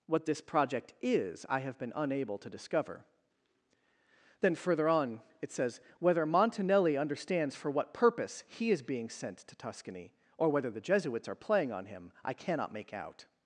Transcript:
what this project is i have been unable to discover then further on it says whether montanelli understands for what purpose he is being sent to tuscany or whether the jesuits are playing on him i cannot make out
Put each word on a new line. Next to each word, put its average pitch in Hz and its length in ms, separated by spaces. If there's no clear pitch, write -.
what 156 200
this 151 160
project 135 600
is 147 480
i 131 100
have 135 180
been 120 180
unable 135 440
to - 100
discover 107 560
then 180 140
further 156 340
on 135 320
it - 120
says 123 300
whether 170 260
montanelli 185 760
understands 147 560
for - 140
what 143 240
purpose 226 540
he 226 240
is 160 100
being 120 260
sent 104 320
to - 160
tuscany 92 600
or 160 100
whether 135 220
the 104 100
jesuits 160 460
are 98 80
playing 180 360
on 98 140
him 92 260
i 127 100
cannot 143 400
make 107 200
out 85 320